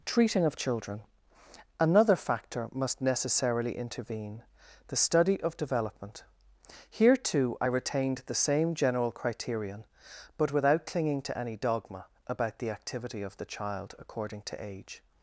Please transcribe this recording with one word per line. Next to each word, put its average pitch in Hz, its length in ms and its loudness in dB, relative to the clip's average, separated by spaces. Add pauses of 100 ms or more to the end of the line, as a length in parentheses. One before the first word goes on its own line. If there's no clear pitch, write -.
Treating 220 380 4
of 156 120 2
children, 107 480 -4 (760)
another 190 360 8
factor 117 560 -4
must 131 300 -2
necessarily 123 760 0
intervene: 110 640 -8 (440)
the - 80 -8
study 170 460 4
of 170 140 -2
development. 117 680 -4 (640)
Here 240 260 6
too, 135 460 0
I 123 60 2
retained 127 600 0
the 123 100 -6
same 160 400 2
general 123 360 0
criterion, 110 760 -6 (520)
but 143 160 0
without 147 340 4
clinging 151 360 0
to - 140 -6
any 117 200 -6
dogma 110 500 -4 (200)
about 117 320 -4
the 113 120 -4
activity 110 520 -8
of 98 120 -8
the 104 100 -8
child 101 540 -8
according 107 440 -8
to - 200 -10
age. 98 400 -12 (200)